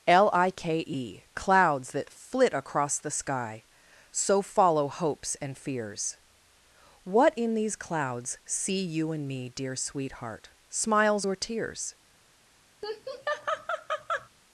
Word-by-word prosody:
L 185 +5 +9
I 180 +1 +5
K 165 -3 -2
E 130 -7 -7
clouds 170 -9 +5
that 140 - -5
flit 255 -1 +1
across 145 +1 0
the 150 - -7
sky, 120 -6 -3 0.4
So 200 -1 +3
follow 175 -7 +4
hopes 150 0 -2
and 140 -2 -9
fears. 120 -7 -5 0.9
What 245 +12 +6
in 230 -1 0
these 220 -2 0
clouds 130 -7 -4
see 190 -1 0
you 160 -2 -2
and 150 -3 -5
me 130 -2 -7
Dear 130 +1 -7
Sweetheart, 135 0 -6 0.2
smiles 210 -2 +4
or 195 -1 0
tears? 225 +3 -5
160 Hz, 115 wpm, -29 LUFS, 135-195 Hz, 0.9 s, L